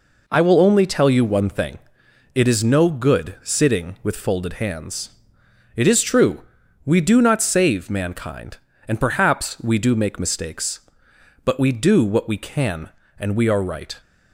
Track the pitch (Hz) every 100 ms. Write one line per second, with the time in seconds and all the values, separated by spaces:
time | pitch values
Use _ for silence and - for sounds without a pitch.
0 | _ _ _ 147 175 170 190 202 190 -
1 | 139 127 113 101 101 - 76 65 _ _
2 | _ _ _ 127 123 113 113 143 170 139
3 | 127 120 82 - - - 147 101 82 95
4 | 107 - - 92 90 - 107 82 78 -
5 | - _ _ _ _ _ _ - 123 240
6 | - 247 143 73 - _ _ _ - 180
7 | 151 240 233 220 - 180 180 98 85 101
8 | 90 90 - 67 57 - _ _ - -
9 | 127 - 190 135 - - 117 113 120 113
10 | 101 - 87 - 82 80 - - _ _
11 | _ _ _ _ - 123 135 117 151 214
12 | 107 107 - 107 - - 127 80 78 _
13 | _ _ 101 101 113 101 92 78 71 -
14 | _ _ _